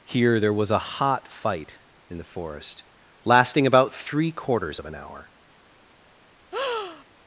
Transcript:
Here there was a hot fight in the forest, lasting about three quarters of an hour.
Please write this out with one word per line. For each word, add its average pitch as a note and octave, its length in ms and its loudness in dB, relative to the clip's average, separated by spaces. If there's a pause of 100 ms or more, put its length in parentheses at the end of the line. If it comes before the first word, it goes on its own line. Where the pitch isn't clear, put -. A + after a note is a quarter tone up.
Here A#2+ 360 4
there G#2 140 4
was G#2 180 0
a G#2 80 4
hot - 480 -2
fight - 520 -6 (300)
in F2 80 -10
the E2 60 -10
forest, D#2+ 600 -12 (400)
lasting B2 420 4
about C3 280 4
three D#3+ 380 -4
quarters G2 480 -4
of D2+ 80 -12
an D2+ 100 -12
hour. C#2+ 360 -16 (2000)